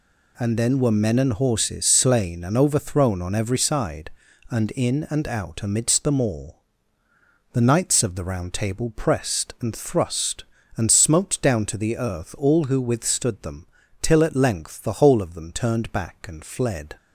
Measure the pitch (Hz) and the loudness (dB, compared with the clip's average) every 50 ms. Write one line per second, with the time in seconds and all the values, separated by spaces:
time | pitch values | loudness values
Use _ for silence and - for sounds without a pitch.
0 | _ _ _ _ _ _ _ - 123 117 113 110 117 120 135 135 123 120 107 104 | _ _ _ _ _ _ _ -4 -2 -2 0 0 2 2 2 2 2 2 4 2
1 | 104 110 117 123 135 135 110 - 135 131 113 104 - - 90 87 - - - - | 2 2 2 2 2 0 0 0 0 0 2 0 -2 -4 -4 -4 0 2 2 4
2 | - 131 123 117 98 87 85 87 87 90 104 123 143 147 143 143 - - - 147 | 4 4 4 2 0 -2 -6 -8 -6 -2 2 2 2 4 2 -2 -4 0 2 2
3 | 139 120 101 90 87 90 98 110 110 110 131 123 - - 156 143 113 82 73 73 | 2 4 2 -2 -4 -2 -2 -2 0 0 -2 -2 0 0 0 -2 -2 -4 -8 -10
4 | - - - _ _ _ _ _ _ - 127 113 110 - - 135 123 123 127 147 | -12 -16 -18 _ _ _ _ _ _ -6 -2 -2 -2 -2 -2 -2 -2 0 0 -2
5 | 156 - 151 151 151 - 117 110 90 80 - - - 101 101 110 117 - - - | -4 -4 -4 -4 -4 -4 -6 -6 -6 -8 -10 -8 -6 -4 -4 -2 0 0 -2 0
6 | - 147 143 135 123 107 82 71 67 78 - _ _ _ _ _ _ _ _ _ | 0 0 0 0 0 -2 -4 -6 -12 -16 -18 _ _ _ _ _ _ _ _ _
7 | _ _ _ _ _ _ _ _ _ _ - 120 117 123 139 180 185 _ - - | _ _ _ _ _ _ _ _ _ _ 0 2 4 4 4 2 2 _ 0 0
8 | - 98 87 98 85 90 95 90 87 90 - - - 98 92 - 120 120 - - | 0 0 -4 -6 -6 -6 -6 -6 -6 -6 -6 -4 -4 -4 -4 -6 -8 -8 -8 -2
9 | - 160 143 - - - - - - - - _ - 113 107 - - - - 127 | 0 0 0 0 -2 -6 -6 -6 -6 -8 -10 _ -6 -6 -6 -6 -12 -4 -2 -2
10 | - - - - - - - - - _ _ _ _ _ - - 113 110 - - | -2 -2 -4 -6 -4 -6 -6 -10 -14 _ _ _ _ _ -4 -2 2 4 4 4
11 | - - 151 175 196 - - - - 143 123 110 104 - - 98 107 107 113 90 | 6 6 4 4 4 0 -4 0 2 2 2 2 0 -2 -4 -4 -4 -4 -4 -4
12 | 127 117 95 80 - - - 110 143 139 151 170 156 123 135 135 127 117 120 113 | -4 -4 -4 -6 -10 -14 -8 0 2 4 4 4 2 2 0 0 0 0 -2 -2
13 | - - - - - 123 104 - - 82 73 73 85 _ _ _ _ _ _ _ | -2 -4 -4 0 -2 -2 -4 -4 -12 -12 -12 -12 -18 _ _ _ _ _ _ _
14 | - - 160 156 160 160 - 131 135 131 104 82 76 - - - - 113 101 - | 2 4 4 4 4 2 2 2 2 2 2 -2 -8 -14 -16 -8 -6 -6 2 6
15 | 147 147 131 110 95 82 85 85 80 82 - - - 117 113 117 110 - - 107 | 8 8 8 6 2 -4 -8 -12 -12 -8 -6 -2 -2 0 0 -2 -2 -2 -4 -6
16 | 85 - - _ - - 85 76 - - - - 127 120 95 78 76 76 - _ | -6 -6 -14 _ -16 -14 -14 -14 -16 -14 -6 -4 -4 -2 -4 -6 -10 -12 -18 _
17 | _ _ | _ _